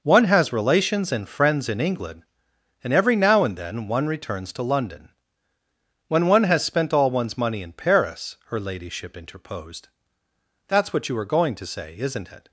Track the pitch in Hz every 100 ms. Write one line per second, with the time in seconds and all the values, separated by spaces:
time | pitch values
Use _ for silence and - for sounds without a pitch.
0 | 143 202 214 190 156 117 107 175 - 202
1 | 185 117 101 - 147 151 117 104 165 190
2 | 85 82 _ _ _ _ _ _ 120 143
3 | 214 226 190 214 139 90 87 113 104 120
4 | 151 156 - 98 92 - 123 139 110 76
5 | 82 _ _ _ _ _ _ _ _ _
6 | _ 160 175 208 202 160 - 170 160 147
7 | 135 127 117 117 117 110 87 - 170 190
8 | 92 - - - _ 113 98 92 87 -
9 | 90 87 82 95 - 95 82 85 _ _
10 | _ _ _ _ _ _ _ 196 202 151
11 | - 120 104 156 165 104 90 - 80 85
12 | 135 123 90 - _